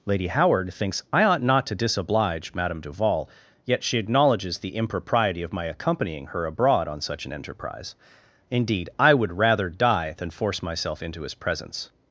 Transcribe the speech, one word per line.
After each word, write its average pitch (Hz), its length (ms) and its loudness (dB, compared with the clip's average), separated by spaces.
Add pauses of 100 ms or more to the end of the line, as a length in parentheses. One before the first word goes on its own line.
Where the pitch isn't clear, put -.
Lady 95 220 0
Howard 101 460 2
thinks - 300 -4 (100)
I 165 100 4
ought 180 180 2
not 131 260 4
to - 80 -4
disoblige 101 760 0
Madame 85 280 -2
Duval, 82 480 0 (360)
yet 123 180 0
she - 140 -2
acknowledges 113 640 2
the 92 160 -6
impropriety 101 680 0
of 82 100 -6
my 87 120 -4
accompanying 82 640 -4
her 85 180 -4
abroad 85 420 2
on 76 140 -8
such - 240 -8
an 67 80 -8
enterprise. - 640 -10 (540)
Indeed, 107 500 0
I 147 160 8
would 107 180 2
rather 104 360 4
die 90 480 0
than 87 140 -6
force 101 320 -2
myself 82 400 -4
into 82 200 -8
his 69 120 -8
presence. - 560 -6 (200)